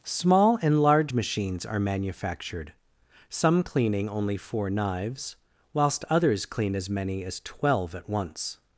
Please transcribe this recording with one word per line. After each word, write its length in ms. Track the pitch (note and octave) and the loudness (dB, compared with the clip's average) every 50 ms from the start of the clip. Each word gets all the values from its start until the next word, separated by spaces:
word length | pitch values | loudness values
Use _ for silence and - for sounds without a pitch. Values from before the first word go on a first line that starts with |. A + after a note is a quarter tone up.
| _ | _
Small 540 | - - - - F3+ F#3 F#3+ G3+ A3 A#3+ A3+ | -8 -8 0 2 4 6 6 6 6 4 2
and 200 | E3 D3+ D3+ D3+ | 2 2 4 4
large 320 | D3 D3 D3+ D3+ D#3 C#3+ | 6 6 6 4 4 2
machines 540 | B2 A#2+ G#2 - - A2 G2+ F#2+ F#2 F2 - | 0 -2 -2 0 -2 -4 -2 -2 -4 -6 -6
are 140 | A2 G#2+ G#2 | -4 -2 0
manufactured, 920 | G2+ G2 G2 G2 G2 G2 F2+ - - F#2 E2+ - - - - E2+ D2+ - - _ _ _ _ _ _ _ _ - _ _ | 0 0 0 0 -2 -4 -4 -4 -6 -6 -6 -6 -10 -10 -8 -8 -10 -10 -14 _ _ _ _ _ _ _ _ -20 _ _
some 340 | - - - D#3+ E3 F3+ F3 | -4 2 4 4 4 4 2
cleaning 440 | - - C#3+ A#2+ A2 G#2 G2+ G2+ | 0 0 2 2 2 2 0 -2
only 300 | G#2+ G2+ G#2+ G#2 G2+ G2+ | -2 -2 -2 -2 -2 -2
four 320 | F#2+ - - - A2 G2+ F#2+ | -4 -6 -6 -4 -4 -2 -2
knives, 680 | G2 G#2+ G#2 G2 F#2 F2+ F#2+ A2+ C3 - - - - _ _ _ _ _ _ _ _ | -2 -2 -2 -2 -2 -4 -6 -6 -8 -10 -12 -14 -14 _ _ _ _ _ _ _ _
whilst 320 | D3+ D3 C#3+ - - - - | 0 0 0 0 -4 -4 0
others 360 | D#3+ E3+ E3+ D3 G#2+ F#2+ - | 0 2 4 4 2 2 -2
clean 300 | - - - G#2+ G2 G2 | -6 -4 -2 -2 0 -2
as 140 | G2 F#2+ G2 | -2 -4 -4
many 360 | G2+ G2 G2 F#2+ F#2+ F#2+ F#2 | -4 -4 -2 -4 -4 -6 -6
as 160 | F#2 - - | -8 -10 -10
twelve 520 | _ - - - - C#3+ C3+ G2+ F2+ E2+ F2 | _ -16 -8 -2 0 2 2 0 -2 -6 -8
at 140 | F2 - - | -12 -8 -4
once. 500 | G#2 G#2 F#2+ E2 D#2 - - - - _ _ _ _ | -2 -2 -2 -4 -8 -10 -12 -12 -12 _ _ _ _